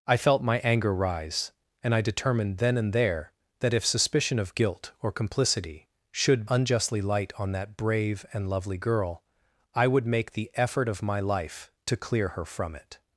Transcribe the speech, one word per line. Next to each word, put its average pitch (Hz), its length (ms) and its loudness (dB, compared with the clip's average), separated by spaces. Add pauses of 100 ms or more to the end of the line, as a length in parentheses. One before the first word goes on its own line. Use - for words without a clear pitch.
I 123 100 6
felt 139 240 4
my 120 180 2
anger 110 360 2
rise, 87 560 -2 (320)
and 120 100 2
I 113 80 2
determined 107 560 0
then 123 180 2
and 110 160 0
there 95 420 0 (260)
that 123 140 2
if 117 120 2
suspicion - 540 0
of 98 160 -4
guilt - 460 -2
or 110 100 -2
complicity 95 760 -4 (220)
should 120 360 2
unjustly 123 520 2
light 101 380 -2
on 98 140 -4
that 101 260 -6
brave 110 560 0
and 98 160 -2
lovely 95 280 -2
girl, 95 440 -2 (540)
I 120 100 6
would 131 200 4
make 117 260 0
the 110 240 -4
effort 123 320 0
of 107 160 -4
my 101 160 0
life 98 500 -4 (160)
to 123 100 0
clear 107 340 0
her 85 160 -6
from 82 280 -6
it. - 240 -18 (180)